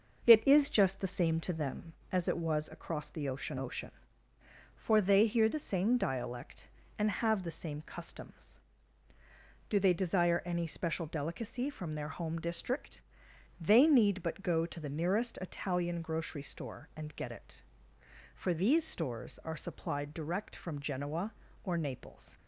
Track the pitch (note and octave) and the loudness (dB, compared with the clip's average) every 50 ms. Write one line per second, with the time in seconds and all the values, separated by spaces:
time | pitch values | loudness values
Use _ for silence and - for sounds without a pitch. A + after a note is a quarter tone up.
0 | _ - - - - - A3+ G#3+ - C4+ C#4 D4+ C#4 - - - G3 F#3 - - | _ -20 -20 0 8 8 8 8 10 6 6 6 6 4 4 4 4 4 2 -2
1 | - F#3 - - F3 E3 D#3+ D#3+ - - E3 D#3+ D3+ C3+ C3 C3+ - E3 - - | -4 -4 0 0 0 2 2 0 0 -2 -2 -2 -2 -2 -4 -6 -10 -12 -16 -18
2 | - - - F#3 E3+ F#3+ D#3 F3 E3 D#3+ D#3 D#3 D#3 - - - - - E3 D3+ | -10 -2 -2 0 0 0 -2 0 0 0 0 0 -2 -4 -10 -12 -6 -6 -4 -4
3 | - - - D3+ D3 C#3 C3 C#3 - - C#3 C3 C3+ C3 - - - - - - | -4 -6 -6 -4 -4 -4 -4 -4 -6 -6 -4 -4 -4 -4 -4 -6 -8 -10 -14 -20
4 | - _ _ _ _ _ _ _ - - - - - - - - - - A3 G#3+ | -20 _ _ _ _ _ _ _ -20 -20 -20 -20 -20 -20 -20 -12 0 4 4 4
5 | F#3 F#3 G3 G3 A3 G#3+ - A#3 A3 A3 A3 D4+ - - - F3 F#3+ G#3+ B3 A#3+ | 6 6 6 6 6 4 4 4 4 4 2 -2 -2 -2 0 2 2 2 4 2
6 | G#3 D3 C3+ B2+ A#2+ A#2+ B2 A#2+ A#2+ - - - - - - - - - - - | 2 0 0 0 -2 -2 -4 -6 -8 -10 -14 -16 -16 -18 -20 -20 -20 -20 -4 0
7 | G#3 A3 F#3 - A#3+ A3 A3 G3 F3+ E3+ - - - D#3+ D3 D3+ - - - - | 0 0 0 0 2 2 2 2 0 -4 -6 -4 -4 -4 -4 -6 -8 -8 -8 -8
8 | - - - - - - - - - - - - _ _ _ _ _ _ _ _ | -8 -6 -8 -8 -10 -10 -12 -14 -14 -14 -14 -14 _ _ _ _ _ _ _ _
9 | _ - - - - - - - - - - - - - G#3+ G3+ F3+ F#3 F3 E3+ | _ -20 -20 -20 -20 -20 -20 -20 -20 -20 -20 -20 -6 0 0 4 4 4 4 4
10 | F#3+ E3 - F#3 F3 F3 E3+ E3+ - F3 E3+ E3+ E3+ D#3+ - - - E3 - - | 0 0 2 2 4 4 2 0 0 -2 -2 -2 -2 -2 -4 -2 -2 -2 -2 -2
11 | E3 D3+ - D3+ C#3+ D#3+ - - A3+ - - - B3 D4 - - F#3 D#3 D3+ D3+ | -6 -4 -2 -2 -2 -2 -4 -4 -6 -6 -4 -4 -4 -4 -4 -6 -6 -4 -4 -4
12 | D3 D3 - - E3+ D#3+ D#3+ E3 D#3+ G#3 - - - - B4 - - - - - | -4 -6 -4 -4 -4 -4 -4 -2 -2 -4 -4 -4 -2 -2 -2 -2 -2 -12 -14 -14
13 | - _ - - - - - - - - - - E3 D#3 G#3 A#3+ D4 E4 D4 B3 | -14 _ -20 -20 -20 -20 -20 -20 -20 -20 -16 -6 4 6 8 8 8 8 6 6
14 | G#3+ G3+ F#3 - - F3 - - - F#3 E3 E3 E3 E3+ - E3 D3+ C#3 C#3+ D#3 | 6 4 2 0 -2 -4 -4 -2 -2 0 2 2 0 -2 -4 -6 -6 -4 -2 0
15 | E3+ F3+ F#3+ A3 A#3+ - - - - - - - - G3 F3+ F3+ F3 F3 E3+ E3+ | 0 2 2 2 0 -2 -6 -6 -8 -8 -8 -8 -4 -2 0 0 0 0 -2 -4
16 | D#3+ - D#3+ D#3+ D#3+ - - C#3+ C#3 - - - C#3+ A#2 F#2 G#2+ C#3 - - - | -4 -2 -2 -2 -2 -4 -6 -6 -6 -6 -6 -6 -6 -8 -8 -10 -14 -12 -8 -8
17 | D#3 D3+ - - C3+ A#2+ A#2 - - - - - - - - - - - - - | -8 -8 -6 -8 -8 -6 -8 -10 -10 -10 -12 -12 -12 -20 -20 -20 -20 -20 -20 -20
18 | - - - - - - - - - F#3 E3+ D#3 F3+ A#3 D4 E4+ D#4 - - - | -20 -20 -20 -20 -20 -20 -18 -4 -2 -2 0 2 4 4 4 2 2 -2 -2 -2
19 | D#3+ C3 A#2 A2+ A2+ C3 - - - D#3+ D#3+ D3+ - E3+ - - - F3+ D3 C#3+ | -2 -2 -2 -6 -6 -8 -10 -8 -6 -4 -4 -2 -4 -6 -6 -6 -6 -4 -2 -2
20 | D3 D3 D3+ E3 D3+ D3+ E3+ G3 - - - - - E3+ D3+ C#3+ C#3+ - C3+ C3+ | -4 -6 -6 -8 -4 -4 -4 -4 -4 -8 -16 -10 -6 -6 -6 -4 -4 -4 -4 -4
21 | C#3+ D3 D3+ E3 G3 A3+ - - - - - - - F#3+ F3 E3+ D#3+ C#3 B2+ - | -4 -4 -4 -4 -4 -4 -8 -14 -20 -20 -20 -10 -4 -2 -2 0 0 -2 -4 -6
22 | - - - - - - - _ _ | -10 -16 -14 -14 -16 -16 -16 _ _